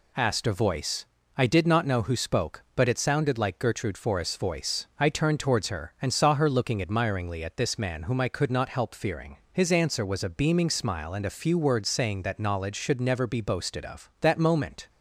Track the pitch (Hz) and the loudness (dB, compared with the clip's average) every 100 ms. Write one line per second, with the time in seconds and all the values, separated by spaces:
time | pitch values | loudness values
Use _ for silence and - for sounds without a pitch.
0 | _ - 117 - 123 95 110 78 - - | _ 0 0 2 -2 2 0 0 -4 -8
1 | - _ _ - 127 165 165 165 139 123 | -10 _ _ 0 4 4 6 4 4 0
2 | 104 123 - 117 80 - _ - 123 110 | 0 -2 0 0 0 -8 _ 0 2 2
3 | - 147 151 113 101 - 123 - 113 92 | 2 2 2 0 -2 0 -2 0 -4 -4
4 | 120 92 80 - 101 73 - - - - | -2 -2 -2 -4 -4 -4 -4 -6 -8 0
5 | 147 - 156 151 139 117 - 87 76 _ | 0 2 0 0 2 0 0 -6 -8 _
6 | 131 - 151 143 156 127 120 107 90 110 | -4 4 4 4 2 2 0 -4 0 0
7 | 117 95 87 82 80 - 117 - 98 80 | 0 -2 -4 -6 -6 -2 -2 -2 -4 -4
8 | 80 127 127 - 139 127 131 - 113 - | -4 -2 -2 -2 0 0 -2 -2 -4 -4
9 | 104 78 - - _ - 175 175 165 - | -6 -6 -10 -18 _ -2 2 4 2 0
10 | 98 98 98 85 147 175 170 - 117 82 | -2 -2 -4 0 2 2 2 0 -2 -4
11 | 78 98 101 - 156 175 147 117 98 - | -6 -4 -6 -2 0 2 2 2 0 0
12 | 117 98 95 - 107 98 98 101 - 131 | 0 -2 -4 -2 -2 0 -2 -4 -2 0
13 | 123 123 123 123 107 92 - 85 - - | 0 0 0 -2 -2 -2 -4 -8 -10 -14
14 | - _ 165 156 160 165 101 - - _ | -18 _ 2 4 4 4 0 -8 -20 _